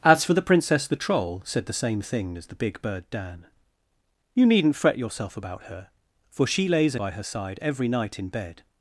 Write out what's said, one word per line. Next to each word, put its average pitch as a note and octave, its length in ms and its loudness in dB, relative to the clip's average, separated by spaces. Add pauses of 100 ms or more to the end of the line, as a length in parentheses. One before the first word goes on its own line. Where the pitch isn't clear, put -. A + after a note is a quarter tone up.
As D#3+ 220 6
for F3+ 80 2
the F3 80 4
Princess E3 460 2
the - 80 -2
Troll G2 500 -4
said - 220 -4
the A#2 60 -8
same A2 280 -2
thing F#2 340 -6
as E2+ 120 -14
the - 80 -16
Big - 260 -6
Bird G2 300 -8
Dan. F2+ 340 -10 (880)
"You B3 140 6
needn't F3 280 6
fret - 220 2
yourself A2+ 400 -8
about F#2+ 280 -12
her, F#2 240 -16 (400)
for C3+ 180 0
she F#3+ 200 0
lays D#3 280 2
a A#2+ 40 -6
by G2+ 140 -4
her F#2+ 120 -10
side F#2+ 380 -8
every C3+ 280 -2
night A#2 300 -2
in F#2+ 100 -8
bed. F2+ 340 -10 (180)